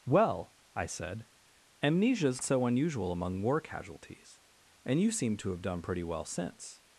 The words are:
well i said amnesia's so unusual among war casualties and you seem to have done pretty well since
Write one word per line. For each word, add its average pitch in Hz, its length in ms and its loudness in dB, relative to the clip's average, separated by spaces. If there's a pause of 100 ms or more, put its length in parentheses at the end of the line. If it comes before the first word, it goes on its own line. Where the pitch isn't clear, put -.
well 127 500 2 (200)
i 95 100 0
said 90 400 -8 (580)
amnesia's 170 580 4
so 127 240 2
unusual 123 460 2
among 90 300 -2
war 135 180 2
casualties - 800 -12 (440)
and 135 160 2
you 220 120 2
seem 113 260 0
to - 120 -4
have 90 120 -4
done 90 200 -2
pretty 87 220 -2
well 82 200 -4
since - 580 -8 (160)